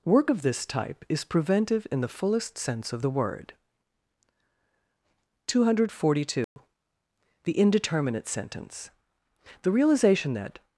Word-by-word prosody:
Work 265 - +5
of 230 - +1
this 135 -3 -1
type - - -6
is 155 -2 -2
preventive 210 +6 +1
in 135 - -1
the 125 - -5
fullest 220 +4 -2
sense 115 -5 -5
of 120 - -6
the 140 - 0
word. 135 0 -4 1.9
Two 245 -2 +3
hundred 225 -1 +3
forty 145 -1 0
two. 125 -7 -4 0.8
THE 170 - -1
INDETERMINATE 165 - +2
SENTENCE. - - -8 0.7
The 185 - +2
realization 220 - +4
that 100 -3 -9
175 Hz, 130 wpm, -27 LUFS, 135-220 Hz, 1.9 s, Work